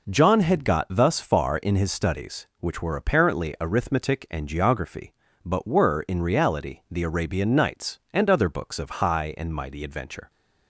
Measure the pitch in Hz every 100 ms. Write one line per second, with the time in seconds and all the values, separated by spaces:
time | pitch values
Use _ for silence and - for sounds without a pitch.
0 | - 92 165 220 165 175 131 80 - 92
1 | 139 - - 90 65 78 101 98 98 -
2 | 92 - - - - _ 87 - 85 71
3 | - 151 170 82 80 - 82 110 - 131
4 | - 135 - 82 73 80 101 120 80 -
5 | - _ _ _ 85 90 - 165 131 76
6 | - 90 85 110 156 76 69 65 _ 87
7 | 85 85 82 95 101 139 101 - - -
8 | _ 170 208 180 90 - - - 80 -
9 | 92 80 78 - 82 76 67 71 71 73
10 | 65 - - _ _ _